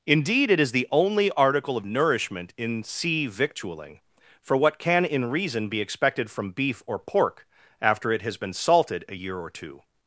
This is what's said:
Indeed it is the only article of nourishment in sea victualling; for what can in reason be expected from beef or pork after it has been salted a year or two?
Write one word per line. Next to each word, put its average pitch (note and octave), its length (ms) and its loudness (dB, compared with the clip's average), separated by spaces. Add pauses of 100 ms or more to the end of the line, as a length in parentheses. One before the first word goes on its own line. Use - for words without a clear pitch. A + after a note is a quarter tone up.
Indeed G3 420 4
it F3+ 100 6
is C#3 120 2
the B2 200 0
only G3+ 400 2
article C#3 460 2
of G2+ 80 -6
nourishment G#2+ 720 -2
in A#2 280 -6
sea D#3+ 420 -4
victualling; F#2 760 -6 (420)
for - 140 0
what D3 240 4
can F3 240 2
in C3 260 -2
reason B2+ 380 -4
be G#2+ 140 -2
expected C3 480 0
from G2 220 -6
beef C3+ 340 -4
or G#2 120 -4
pork - 480 0 (360)
after A2+ 300 2
it G#2+ 100 0
has G#2 160 -6
been F#2+ 160 -6
salted D#3+ 540 2
a G2 80 -12
year F#2 240 -8
or E2+ 120 -10
two? C#2 320 -14 (240)